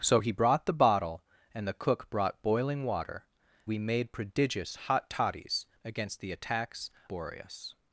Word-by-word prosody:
So 120 Hz, -, +7 dB
he 115 Hz, +1 st, 0 dB
brought 115 Hz, +9 st, +4 dB
the 195 Hz, -, +2 dB
bottle 85 Hz, -, +5 dB, 0.3 s
and 110 Hz, -3 st, -6 dB
the 95 Hz, -, -1 dB
cook -, -, 0 dB
brought -, -, -1 dB
boiling 130 Hz, +6 st, +1 dB
water, 120 Hz, -, -3 dB, 0.4 s
we 110 Hz, 0 st, -1 dB
made 115 Hz, +2 st, 0 dB
prodigious 125 Hz, +4 st, -1 dB
hot -, -, 0 dB
toddies -, -, -1 dB, 0.2 s
against 110 Hz, -2 st, -5 dB
the 95 Hz, -2 st, -7 dB
attacks 115 Hz, +6 st, -3 dB, 0.2 s
Boreas. -, -, -9 dB
115 Hz, 150 wpm, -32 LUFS, 105-120 Hz, 0.4 s, So